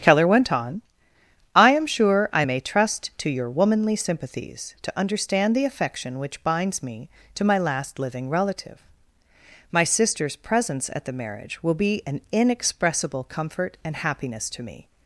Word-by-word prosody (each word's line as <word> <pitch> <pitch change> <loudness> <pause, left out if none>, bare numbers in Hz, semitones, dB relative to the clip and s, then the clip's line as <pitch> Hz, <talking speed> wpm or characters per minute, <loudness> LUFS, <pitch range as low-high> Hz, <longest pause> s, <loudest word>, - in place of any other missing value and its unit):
Keller 160 0 +8
went 230 +8 +5
on 125 - -2 0.7
"I 255 - +11
am 305 +2 +1
sure 210 -8 +3
I 155 - +4
may 130 -3 0
trust 210 +7 0
to 155 - -3
your 125 -4 -3
womanly 215 - +2
sympathies 165 -10 -6
to - - -6
understand 200 +2 0
the 265 +2 +2
affection 155 - -4
which 140 +1 -9
binds 170 +2 -1
me 120 +3 -11 0.2
to - - -4
my 205 -1 +4
last 140 -7 -3
living 130 -1 -6
relative. 185 +4 -3 0.9
My 170 0 +5
sister's 155 -7 +2
presence 165 - -1
at - - -8
the 135 - -7
marriage 110 -5 -9
will 165 0 +2
be 205 +4 -1
an 140 0 -6
inexpressible 180 - +1
comfort 160 +6 -6
and 160 -3 -7
happiness 120 -7 -4
to - - -9
me. 115 -4 -14
165 Hz, 160 wpm, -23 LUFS, 135-205 Hz, 0.9 s, I